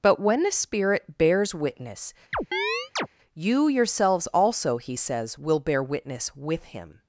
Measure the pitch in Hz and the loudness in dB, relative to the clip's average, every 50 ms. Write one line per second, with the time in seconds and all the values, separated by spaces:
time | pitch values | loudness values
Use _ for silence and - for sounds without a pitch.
0 | - 202 185 - 196 208 226 277 349 403 - - - _ - 208 190 196 202 - | 6 4 4 4 2 2 2 2 2 0 0 -2 -4 _ -2 0 2 2 2 0
1 | _ - 147 - 165 160 180 196 208 196 - 160 147 139 - - 127 117 101 - | _ -8 0 2 4 4 4 4 2 -2 -2 -4 -4 -4 -4 -6 -14 -14 -12 -12
2 | - - - _ - _ - - - _ - 381 466 494 - 480 - 605 _ - | -12 -14 -14 _ -14 _ -8 -8 -6 _ -4 -4 -2 -2 -4 -6 -6 -8 _ -8
3 | - - _ _ _ _ _ 156 160 202 247 277 302 311 277 254 240 233 - - | -8 -8 _ _ _ _ _ -4 -2 0 2 4 2 2 4 2 0 0 2 2
4 | 208 190 190 175 160 - - 175 196 226 233 - - 156 120 120 - - 123 120 | 2 2 2 2 0 0 2 4 4 4 2 0 0 0 -2 -2 -4 -8 -6 -6
5 | - - 131 117 113 113 - - 143 156 156 151 139 160 147 135 135 131 143 - | -4 -4 -4 -4 -4 -6 -10 -8 0 0 0 0 2 0 0 0 0 -2 -6 -6
6 | _ 135 131 117 - - _ 139 139 151 160 160 - - - 101 85 80 73 _ | _ -10 -10 -8 -8 -10 _ -10 -6 -6 -6 -6 -6 -14 -16 -16 -16 -16 -20 _
7 | _ | _